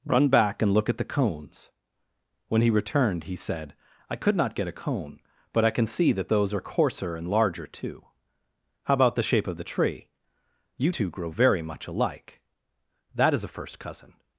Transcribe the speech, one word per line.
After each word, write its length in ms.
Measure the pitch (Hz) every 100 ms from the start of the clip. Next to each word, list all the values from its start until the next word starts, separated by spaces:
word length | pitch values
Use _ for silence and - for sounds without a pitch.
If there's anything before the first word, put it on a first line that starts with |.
Run 240 | - 127 143
back 320 | 123 107 -
and 120 | 104
look 160 | 101 -
at 80 | -
the 80 |
cones." 640 | - - 120 80 73 - - _ _ _ _ _ _ _ _
When 140 | 113
he 80 | 117
returned 560 | 107 - 147 120 87
he 100 | -
said: 400 | 90 - 85 76 - _ _ _
"I 60 |
could 200 | 120 202
not 200 | 196 123
get 120 | - 87
a 40 |
cone, 480 | - - 117 76 - _ _ _
but 100 | 113
I 80 | 110
can 140 | 117
see 260 | 113 - 165
that 140 | 95 -
those 260 | 104 101
are 80 | 98
coarser 540 | - - 143 - 90
and 140 | 82 87
larger, 380 | 104 107 82 76
too." 400 | - 120 69 _ _ _ _ _ _ _ _
"How 120 | -
about 200 | 135 127
the 80 | -
shape 240 | - 117 95
of 100 | 85
the 60 |
tree?" 460 | - - 135 71 _ _ _ _ _ _ _ -
"You 140 | 147
two 220 | - 95
grow 220 | - 85
very 320 | 80 127 92
much 260 | 80 82 -
alike." 540 | 90 110 - - _ _ _ _ _ _ _ _
"That 200 | 117 143
is 100 | 135
a 40 | 101
first 320 | - 69 -
cousin. 360 | - 80 73 _ _